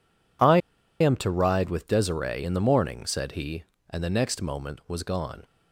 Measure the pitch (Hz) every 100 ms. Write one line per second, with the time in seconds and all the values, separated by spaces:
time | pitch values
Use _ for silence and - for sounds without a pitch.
0 | _ _ _ _ 127 170 - _ _ _
1 | 156 127 104 87 90 95 90 85 - 104
2 | 95 80 65 60 82 90 113 139 76 60
3 | - - 69 - 73 82 - _ _ 85
4 | 85 104 127 - 85 71 69 73 - 85
5 | 87 92 82 - - _ _